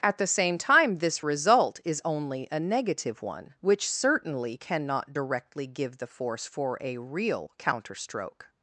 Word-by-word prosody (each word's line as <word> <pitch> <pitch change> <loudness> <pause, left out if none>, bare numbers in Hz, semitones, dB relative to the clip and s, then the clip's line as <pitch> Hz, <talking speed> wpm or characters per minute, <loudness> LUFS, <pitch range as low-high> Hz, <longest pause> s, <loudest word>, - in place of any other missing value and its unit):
At 205 -1 +4
the 200 0 +1
same 175 -2 +3
time 275 - +7
this 165 -2 -1
result 155 +11 +4
is 155 -3 -2
only 145 -5 -3
a 155 - 0
negative 225 +11 -1
one, - - -10
which 200 +1 +3
certainly 150 - +1
cannot 140 -1 -3
directly 135 -1 -4
give 130 -1 -6
the 125 - -8
force 120 -2 -6
for 135 -4 -4
a 130 -3 -6
real 155 - -3
counterstroke. - - -5
150 Hz, 155 wpm, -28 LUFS, 130-195 Hz, -, time